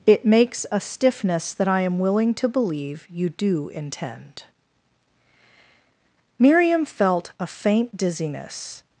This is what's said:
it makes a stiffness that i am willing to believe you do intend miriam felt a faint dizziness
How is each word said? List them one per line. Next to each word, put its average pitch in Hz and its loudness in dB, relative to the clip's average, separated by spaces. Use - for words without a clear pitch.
it 214 6
makes 226 4
a 208 0
stiffness 190 -2
that 190 0
i 190 2
am 180 -2
willing 208 0
to - -2
believe 151 -4
you 175 -4
do 170 -2
intend 139 -12
miriam 330 4
felt 185 0
a 180 -4
faint 214 -2
dizziness 156 -6